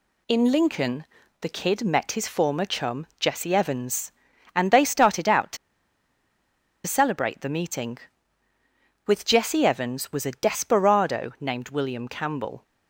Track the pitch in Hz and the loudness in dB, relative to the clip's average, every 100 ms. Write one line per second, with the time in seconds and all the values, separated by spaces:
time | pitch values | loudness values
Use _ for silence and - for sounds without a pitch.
0 | _ _ - 233 240 285 330 - 131 131 | _ _ -2 2 4 4 2 0 -4 -4
1 | 156 _ _ _ 160 - 180 208 226 151 | -12 _ _ _ -10 -4 -2 0 2 0
2 | - 226 - - 151 147 196 - 127 123 | 0 -6 -4 0 0 0 -4 -4 -4 -6
3 | 156 _ 160 - 170 190 185 127 123 - | -10 _ -4 -2 0 0 2 -4 -4 -6
4 | - _ _ _ - 180 185 240 285 - | -8 _ _ _ -6 -2 6 6 4 4
5 | 226 - 170 180 - - _ _ _ _ | 4 4 2 2 2 -14 _ _ _ _
6 | _ _ _ _ _ _ _ _ - - | _ _ _ _ _ _ _ _ -4 2
7 | 277 180 117 - 139 156 175 - 117 123 | 2 2 -4 -4 -6 -4 -6 -6 -8 -10
8 | - _ _ _ _ _ _ _ _ _ | -18 _ _ _ _ _ _ _ _ _
9 | - 208 - 226 220 320 226 127 123 131 | -2 -2 4 2 2 2 2 2 -4 -6
10 | - 143 135 127 - - - 214 196 208 | -6 -6 -6 -2 -2 -2 0 4 6 4
11 | 180 117 117 - 139 123 120 143 135 123 | 2 -2 -6 -8 -6 -6 -6 -4 -4 -4
12 | 120 - 151 151 110 - _ _ | -8 -6 -6 -4 -6 -10 _ _